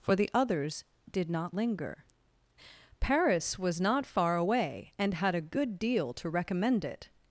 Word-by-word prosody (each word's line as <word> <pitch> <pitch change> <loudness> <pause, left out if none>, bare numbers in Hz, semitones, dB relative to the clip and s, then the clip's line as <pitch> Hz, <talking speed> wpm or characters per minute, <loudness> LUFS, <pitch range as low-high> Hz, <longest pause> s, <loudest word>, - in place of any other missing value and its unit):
For 195 - +4
the 205 +1 +2
others 180 - +1 0.3
did 180 -3 -1
not 170 +1 -3
linger. 215 +3 -3 0.9
Paris 285 - +3
was 180 -2 -1
not 260 +8 +3
far 175 -6 +2
away, 220 +8 0
and 200 -1 +1
had 190 +1 +1
a 170 - 0
good 215 - -3
deal 225 - 0
to 170 - -6
recommend 185 - +1
it. - - -9
190 Hz, 155 wpm, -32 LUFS, 170-230 Hz, 0.9 s, For